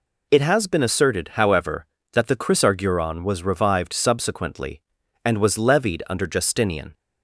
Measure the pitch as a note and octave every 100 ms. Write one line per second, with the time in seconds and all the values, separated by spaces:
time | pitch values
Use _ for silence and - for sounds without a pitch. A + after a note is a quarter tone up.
0 | _ _ _ C#3+ D3 G#3 G3+ E3+ A#2+ -
1 | C#3 G2+ D#2 - G#2 F#2 D#2 D2 - _
2 | _ A#2+ A#2 C3+ - F#3+ G#2+ F#2+ G2 F2+
3 | D#2+ E2 F2+ F#2 F#2 F2+ G#2+ F#2 F2 -
4 | B2+ A#2+ - - D#2+ - C2+ - _ _
5 | _ _ A#2 A2 G#2 A2 A2+ C#3+ A#2 E2
6 | - F#2 F2+ F#2 - - G#2 D#2 D2+ -
7 | _ _